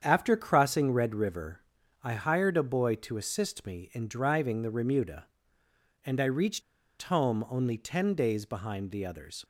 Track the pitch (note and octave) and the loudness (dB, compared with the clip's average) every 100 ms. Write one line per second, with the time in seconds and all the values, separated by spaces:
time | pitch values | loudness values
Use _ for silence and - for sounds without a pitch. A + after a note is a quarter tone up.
0 | C#3+ E3+ - A3+ - D3+ C#3 D#3+ C#3 B2 | 4 2 4 2 6 6 6 4 2 4
1 | A#2 G#2+ G#2 E2+ D#2 E2 _ _ _ _ | 2 0 -2 -2 -10 -12 _ _ _ _
2 | B2 A2+ D#3+ E3+ G3 E3+ C3+ C3 B2 A2 | -6 -4 0 2 4 2 2 2 2 0
3 | - A2 - - G3+ - G2+ F2 F2+ B2 | -4 -6 -4 -4 -4 -6 -10 -10 -10 -8
4 | A2+ A2+ C3+ D#3 C3 A2 A2+ A#2 A#2+ C#3 | -6 -2 0 2 0 -2 -2 -2 2 0
5 | F#2 D2+ - _ _ _ _ _ _ _ | 0 -8 -18 _ _ _ _ _ _ _
6 | - C3 C3+ C3 G#3 - _ _ _ _ | -4 0 0 2 0 -2 _ _ _ _
7 | - F3 C3 G#2+ A2 B2+ B2 A2+ - E3+ | 0 2 4 0 -2 -2 -2 -2 -4 -2
8 | G3+ F3+ A#2+ G#2+ G2+ G#2 A2 G2 G2 G2+ | 0 2 2 0 -4 -8 -6 -6 -6 -6
9 | F#2 D#2 D2 - | -6 -8 -14 -14